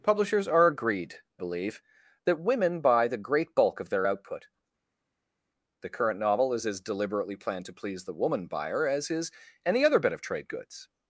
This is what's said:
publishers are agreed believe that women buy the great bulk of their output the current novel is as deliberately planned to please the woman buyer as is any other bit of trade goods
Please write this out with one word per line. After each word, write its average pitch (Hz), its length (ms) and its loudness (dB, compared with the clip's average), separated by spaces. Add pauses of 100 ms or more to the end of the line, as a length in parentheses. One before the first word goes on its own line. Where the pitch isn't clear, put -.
publishers 202 440 2
are 165 180 6
agreed 110 540 0 (160)
believe 90 460 -6 (420)
that 170 160 2
women 180 400 0
buy 120 260 6
the 117 120 -2
great 135 360 -2
bulk 107 260 4
of 90 100 -8
their 98 180 0
output 98 420 -4 (1300)
the 90 80 -12
current 110 300 -2
novel 107 340 2
is 113 140 -2
as 98 140 -4
deliberately 101 560 -4
planned 92 280 -6
to 92 80 -16
please 95 320 -10
the 87 100 -10
woman 107 320 -2
buyer 82 400 -4
as 143 240 -4
is 165 200 -6 (340)
any 240 220 2
other 294 120 4
bit 113 140 0
of 80 80 -10
trade - 280 -8
goods - 420 -14 (180)